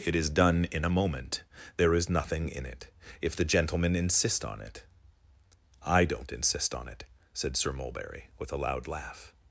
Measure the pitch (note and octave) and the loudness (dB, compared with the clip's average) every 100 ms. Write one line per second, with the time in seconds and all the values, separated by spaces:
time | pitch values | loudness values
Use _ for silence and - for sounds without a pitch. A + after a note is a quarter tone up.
0 | - E2 D2 D#2+ F2+ E2+ F2 D#2+ E2+ F2+ | 0 0 2 4 6 4 0 -2 0 2
1 | G2 C2 B1+ - - - - - F2 E2+ | 2 -2 -6 -10 -10 -20 -12 2 4 4
2 | E2+ E2+ - D#2+ D#2 C#2+ B1+ - - _ | 2 0 0 -4 -4 -6 -10 -12 -18 _
3 | - - E2 - E2+ F2+ D#2+ E2+ F2 F2 | -20 -4 -4 -2 2 2 2 0 2 2
4 | F2 - - - G#1+ G#1 G#1+ - - - | 4 4 4 0 -4 -10 -12 -16 -20 -20
5 | - _ _ _ _ _ _ _ - F2+ | -20 _ _ _ _ _ _ _ 2 4
6 | F2 A#1+ B1 A#1 - - - B1 A#1+ - | 4 0 -6 0 0 2 -2 -4 -8 -14
7 | - - _ - C#2+ C2 - C2 B1+ A#1+ | -18 -20 _ -6 0 2 0 -2 -8 -8
8 | - - - - - C#2+ C2 C2 B1 D#2 | -10 -12 -18 -12 -6 -4 -2 -4 -6 -8
9 | - - - _ _ | -10 -14 -20 _ _